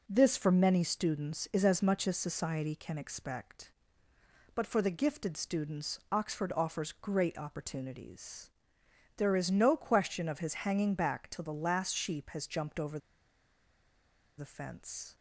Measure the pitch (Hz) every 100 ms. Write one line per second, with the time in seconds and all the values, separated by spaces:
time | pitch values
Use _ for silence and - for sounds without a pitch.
0 | - 202 269 - 196 180 190 185 165 -
1 | 170 151 147 - - 196 196 180 196 196
2 | 190 180 175 - 165 160 156 151 - 156
3 | - - 139 127 - - - _ _ _
4 | _ _ _ _ - - 214 226 196 170
5 | 285 - 190 156 - 165 151 151 151 -
6 | _ 214 214 - 185 170 165 - 151 -
7 | - 196 175 - 147 - - 135 131 -
8 | - - - - - _ _ _ _ _
9 | _ - 202 190 175 190 233 320 - 220
10 | - - 165 147 160 - 202 196 208 190
11 | 160 135 - - 160 151 170 180 190 -
12 | - 151 - 156 - 170 151 - 151 151
13 | _ _ _ _ _ _ _ _ _ _
14 | _ _ _ - 143 - 139 117 - -
15 | - -